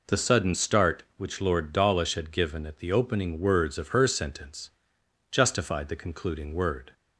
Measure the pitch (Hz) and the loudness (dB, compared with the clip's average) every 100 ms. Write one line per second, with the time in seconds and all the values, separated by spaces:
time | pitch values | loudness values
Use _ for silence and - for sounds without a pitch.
0 | - 98 - 123 95 87 - 107 90 - | 0 -2 4 4 4 0 2 4 4 2
1 | _ _ 95 - 95 85 76 87 101 90 | _ _ -10 -2 0 0 0 2 4 4
2 | 82 - 78 90 80 80 76 - 87 104 | 0 -4 -4 -2 -2 -2 -10 -10 0 0
3 | 127 104 90 80 98 92 80 78 80 123 | 0 -2 -2 -2 2 2 2 -4 -2 2
4 | 131 - 76 - 73 - - _ _ _ | 2 0 -6 -8 -14 -16 -16 _ _ _
5 | _ _ _ - 123 - - 76 73 82 | _ _ _ 2 2 2 -4 -4 -4 -8
6 | 92 80 95 76 73 82 90 67 - _ | -8 -6 -6 -4 -6 -2 -2 -2 -12 _
7 | _ | _